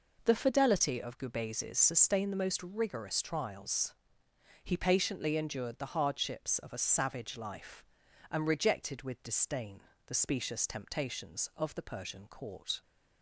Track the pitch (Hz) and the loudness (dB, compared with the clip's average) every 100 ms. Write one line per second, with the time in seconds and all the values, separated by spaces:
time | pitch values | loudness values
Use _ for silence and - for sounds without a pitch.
0 | _ - - 226 269 269 269 190 - 123 | _ 0 2 4 6 6 6 6 4 0
1 | 120 - 127 120 113 110 110 - - 165 | -4 -6 -4 -2 -2 -4 -2 4 6 6
2 | - 196 202 196 190 - 180 208 226 113 | 6 6 2 0 0 -2 -4 -2 -2 -2
3 | 104 - - 160 117 98 98 - - - | -2 -4 -2 -2 -2 -6 -4 -2 -2 -6
4 | _ _ _ _ _ - - 180 185 185 | _ _ _ _ _ -16 -2 0 4 4
5 | - 180 156 156 156 143 120 120 135 165 | 2 -2 0 0 -2 -4 -6 -6 -4 2
6 | 143 139 - 123 - - - 120 - - | 0 2 -4 -4 -4 -4 -4 -2 2 2
7 | 135 127 110 120 107 92 - - - _ | 2 -2 -8 -8 -8 -8 -12 -20 -20 _
8 | _ - - 160 156 160 220 - - 131 | _ -20 -4 0 2 4 4 2 -4 -6
9 | 135 123 - - - 135 107 98 - _ | -6 -6 -4 -2 0 -2 -4 -10 -18 _
10 | - 123 - 131 - 110 - 110 98 - | -4 -2 0 0 0 -2 -2 -4 -4 -4
11 | 127 - - - - - 151 - - 110 | -4 -6 -8 -8 -8 -2 -4 -4 -6 -8
12 | 92 95 104 - 120 87 76 - _ _ | -8 -10 -14 -10 -10 -10 -8 -8 _ _
13 | _ _ | _ _